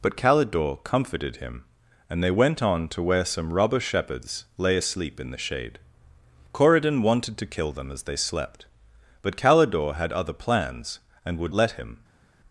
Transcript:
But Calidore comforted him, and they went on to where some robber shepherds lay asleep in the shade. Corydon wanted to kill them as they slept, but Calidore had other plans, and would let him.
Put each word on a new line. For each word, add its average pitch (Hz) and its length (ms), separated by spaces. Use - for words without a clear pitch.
But - 160
Calidore 104 640
comforted 76 540
him, 62 280
and 85 140
they 92 80
went 127 300
on 87 280
to - 140
where 90 220
some 80 280
robber 110 260
shepherds - 680
lay 92 180
asleep 85 440
in 64 120
the 64 60
shade. 60 420
Corydon 151 480
wanted 113 360
to 110 80
kill 78 260
them 67 200
as 69 120
they 73 120
slept, - 500
but 98 160
Calidore 104 580
had 85 160
other 82 220
plans, 78 680
and 87 120
would 85 160
let 110 180
him. 57 260